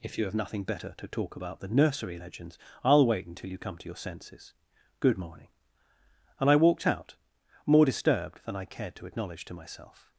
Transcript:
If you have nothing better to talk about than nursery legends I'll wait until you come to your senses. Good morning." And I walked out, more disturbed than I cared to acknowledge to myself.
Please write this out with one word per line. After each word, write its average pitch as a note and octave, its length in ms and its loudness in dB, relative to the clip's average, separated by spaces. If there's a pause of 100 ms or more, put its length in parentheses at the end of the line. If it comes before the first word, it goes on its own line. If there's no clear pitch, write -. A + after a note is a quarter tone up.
If - 160 -8
you A2 80 0
have F#2+ 80 -6
nothing G#2 300 -4
better F#2+ 340 -6
to - 100 -12
talk - 280 -6
about F2 240 -10
than G2 160 -6
nursery B2+ 420 2
legends F2 420 -14 (260)
I'll C#3 220 6
wait F#2 220 0
until F2 220 -12
you F2+ 80 -8
come F2 200 -8
to - 80 -16
your F2 120 -10
senses. - 560 -12 (480)
Good A#2+ 160 4
morning." E2 320 -12 (920)
And C#3 100 4
I D3 60 8
walked E3 320 4
out, E2+ 280 -4 (500)
more D3+ 180 8
disturbed G#2+ 640 0
than G2+ 100 -6
I F#2+ 80 -6
cared F#2 320 -10
to F2+ 100 -14
acknowledge F2+ 400 -8
to F#2 80 -12
myself. - 540 -16 (120)